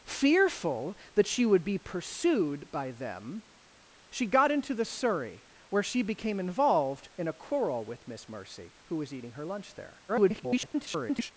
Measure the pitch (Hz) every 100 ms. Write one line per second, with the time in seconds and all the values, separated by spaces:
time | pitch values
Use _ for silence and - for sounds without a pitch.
0 | - - 277 349 392 - 170 120 147 208
1 | - - 202 - 233 190 156 196 - 180
2 | - - 349 285 151 143 143 151 135 117
3 | 123 92 110 208 - - - - - -
4 | - - 226 262 285 294 - 226 220 -
5 | 247 175 113 95 - - - 202 196 247
6 | 202 214 220 202 180 180 285 180 135 139
7 | - - 165 - - 285 202 123 110 117
8 | - 113 - 107 95 - 87 - - 165
9 | 139 135 120 120 156 202 - - - -
10 | - 220 190 220 247 247 - 294 - 160
11 | 120 269 -